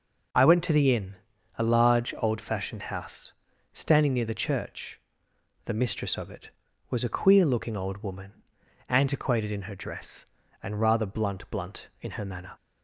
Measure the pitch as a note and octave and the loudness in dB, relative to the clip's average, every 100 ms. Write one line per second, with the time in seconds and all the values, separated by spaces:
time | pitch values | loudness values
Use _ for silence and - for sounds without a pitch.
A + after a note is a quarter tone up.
0 | _ _ _ B2+ C#3 F3 - D3+ C#3 A#2+ | _ _ _ 4 6 6 4 4 4 2
1 | F#2+ G2 _ _ _ - A2+ A#2 A#2+ A#2+ | -2 -12 _ _ _ -2 2 6 6 4
2 | A#2+ - A2 A2 - G#2+ - G#2 - F#2 | 0 -2 -2 -2 -4 -4 -4 -8 -8 -8
3 | - - - _ _ _ _ - - D#3 | -8 -14 -16 _ _ _ _ -10 2 4
4 | D3 B2+ A2 A2 - C3+ F2+ - - - | 4 2 0 -2 -2 -2 -4 -12 -14 -16
5 | _ _ _ _ _ _ - A2 A#2+ - | _ _ _ _ _ _ -6 -2 0 -2
6 | - - F#2 F#2+ - _ _ _ _ A#2+ | -4 -6 -8 -12 -18 _ _ _ _ -4
7 | A#2 - F#3+ G3+ E3 A#2+ - G#2 F#2+ G2 | -2 2 6 6 6 0 -2 -4 -4 -4
8 | G#2 F#2+ G2 _ _ _ _ _ - B2 | -6 -8 -14 _ _ _ _ _ -2 0
9 | C#3 C3+ - A#2 G#2 G#2 G2 G2 - E2 | 0 -2 0 0 0 -4 -6 -8 -8 -8
10 | - - - _ _ _ G#2+ G#2 A2 A2+ | -10 -14 -20 _ _ _ -6 0 2 2
11 | G#2 A2 G#2 F#2+ - G#2 F2+ - - _ | 0 0 -2 -2 -6 -6 -6 -10 -16 _
12 | A2+ - G2 F2+ F2 - _ _ | -10 -6 -6 -8 -10 -18 _ _